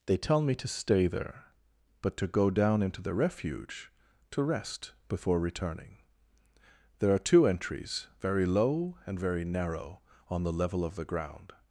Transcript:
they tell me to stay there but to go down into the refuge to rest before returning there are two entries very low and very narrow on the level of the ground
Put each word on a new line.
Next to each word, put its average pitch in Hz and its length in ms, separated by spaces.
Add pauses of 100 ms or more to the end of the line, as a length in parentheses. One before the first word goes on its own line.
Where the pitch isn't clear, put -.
they 95 120
tell 151 240
me 139 140
to - 120
stay 95 400
there - 380 (560)
but - 160
to 98 100
go 98 220
down 104 320
into 95 200
the 95 120
refuge 87 800 (400)
to 143 120
rest - 500 (140)
before 90 320
returning 85 580 (1000)
there 101 140
are 98 60
two 170 260
entries - 640 (120)
very 95 260
low 139 600
and 95 140
very 90 260
narrow 85 560 (280)
on 87 140
the 85 100
level 87 320
of 82 100
the 80 100
ground 78 480 (160)